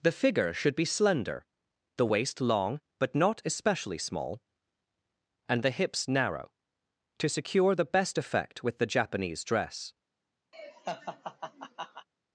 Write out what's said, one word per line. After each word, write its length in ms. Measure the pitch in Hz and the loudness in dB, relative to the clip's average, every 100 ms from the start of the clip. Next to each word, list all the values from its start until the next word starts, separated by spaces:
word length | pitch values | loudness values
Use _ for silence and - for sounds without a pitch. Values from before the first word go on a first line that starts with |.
The 80 | 170 | 2
figure 400 | - 262 185 87 | 2 2 4 0
should 240 | 85 151 | 0 0
be 100 | 139 | 0
slender, 600 | 165 - 208 165 92 65 _ _ _ _ _ | -2 2 2 2 -2 -6 _ _ _ _ _
the 120 | - | 0
waist 340 | 117 107 131 - | 2 2 0 -2
long, 400 | 123 107 95 147 _ _ | 2 2 2 -4 _ _
but 160 | 131 | 0
not 260 | 147 185 220 | 2 2 2
especially 540 | 170 - 220 190 104 82 | -6 -2 0 0 -4 -6
small, 420 | - 82 65 104 _ _ _ _ _ _ _ _ _ _ - | -4 -4 -6 -8 _ _ _ _ _ _ _ _ _ _ -2
and 120 | 120 | 0
the 140 | 131 | 0
hips 320 | 127 190 - - | 0 -2 -2 0
narrow, 440 | 135 117 73 - _ _ _ _ _ _ _ | 2 2 -2 -10 _ _ _ _ _ _ _
to 100 | 156 | -2
secure 480 | - - 196 185 | -2 0 4 4
the 140 | 185 151 | 4 2
best 280 | 185 190 - | 2 2 -2
effect 460 | - 110 78 - | 0 -2 -2 -4
with 160 | 120 - | -4 0
the 80 | 113 | 0
Japanese 580 | 131 110 98 92 78 | 2 0 -2 -2 -6
dress. 500 | - 113 85 - - _ _ _ _ _ _ - - - - 160 - 143 165 - 160 - - - 165 - - _ _ | -2 0 0 -8 -14 _ _ _ _ _ _ -20 -20 -10 -8 -8 -10 -12 -14 -12 -14 -14 -18 -14 -14 -14 -20 _ _